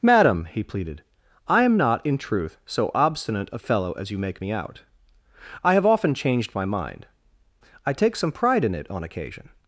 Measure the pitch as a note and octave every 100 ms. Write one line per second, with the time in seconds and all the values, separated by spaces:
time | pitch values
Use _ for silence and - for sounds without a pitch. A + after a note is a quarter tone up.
0 | A#3+ A#3+ D#3+ F2 E2 A2+ G#2 G2+ E2 D2+
1 | _ _ _ _ - G3 B3 A3 C3 A#2
2 | D3 C3+ - G#2 D#2+ - - - G#2+ A#2+
3 | D#3 D#3 - G#2 G2+ A#2+ - A2 F2+ -
4 | G2 G2+ G2 F2+ F#2+ G#2+ - - _ _
5 | _ _ _ _ - - F3 F#3+ G3+ A3
6 | E3 C3+ C3+ B2 A2 G2 F#2+ G2+ C2 G1+
7 | - _ _ _ _ _ _ _ - C#3
8 | A3 G#3+ D#3+ - A#3+ B3+ A#2 E2+ - F#2+
9 | E2 - C2+ - - _